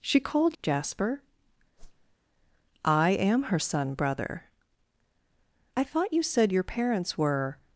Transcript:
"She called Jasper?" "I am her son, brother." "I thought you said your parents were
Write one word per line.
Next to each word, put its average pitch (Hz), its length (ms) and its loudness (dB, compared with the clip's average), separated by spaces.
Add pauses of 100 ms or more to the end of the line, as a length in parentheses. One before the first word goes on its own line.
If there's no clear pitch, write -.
"She - 180 2
called 302 440 0
Jasper?" 180 580 -2 (1600)
"I 156 240 4
am 208 340 2
her 196 140 0
son, 139 380 -2
brother." 139 480 -4 (1300)
"I 269 80 2
thought 339 300 -2
you 320 80 2
said 220 300 2
your 185 100 2
parents 233 560 -4
were 139 400 0 (180)